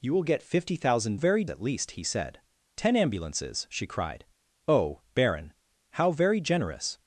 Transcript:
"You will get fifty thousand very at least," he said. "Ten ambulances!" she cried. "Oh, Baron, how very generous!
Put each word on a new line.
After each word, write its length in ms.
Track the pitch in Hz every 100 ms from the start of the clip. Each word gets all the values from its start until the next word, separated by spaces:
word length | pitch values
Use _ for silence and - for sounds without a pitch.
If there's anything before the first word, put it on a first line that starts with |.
"You 120 | 123
will 100 | 180
get 180 | 165 147
fifty 340 | - 180 -
thousand 420 | 165 135 120 110
very 300 | 104 170 208 196
at 120 | 69
least," 300 | 110 123 -
he 120 | -
said. 360 | 82 107 71 - _ _ _
"Ten 220 | - 214 240
ambulances!" 720 | 165 98 80 - 67 - -
she 160 | -
cried. 400 | 95 - 82 67 - _ _ _ -
"Oh, 340 | 143 78 71 _
Baron, 400 | - 127 78 76 _ _ _ _
how 200 | - 175
very 300 | 160 185 214
generous! 560 | 160 170 92 69 - -